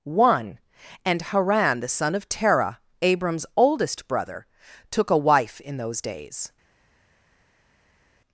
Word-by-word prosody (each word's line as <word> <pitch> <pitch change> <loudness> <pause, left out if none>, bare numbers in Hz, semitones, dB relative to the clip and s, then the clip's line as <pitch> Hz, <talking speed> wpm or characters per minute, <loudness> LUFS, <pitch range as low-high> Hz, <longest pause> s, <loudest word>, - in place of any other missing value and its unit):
One, 215 +13 +3 0.5
And 175 -2 +1
Haran, 195 - +2
the 120 - -7
son 150 +7 -1
of 200 - -5
Terah, 210 -1 +1 0.2
Abram's 180 -3 +1
oldest 265 +8 +2
brother, - - -5 0.4
took 215 -2 -1
a - - +6
wife 145 -7 +3
in 140 -1 -10
those 115 -2 -5
days. 75 - -8
175 Hz, 115 wpm, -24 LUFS, 145-205 Hz, 0.5 s, a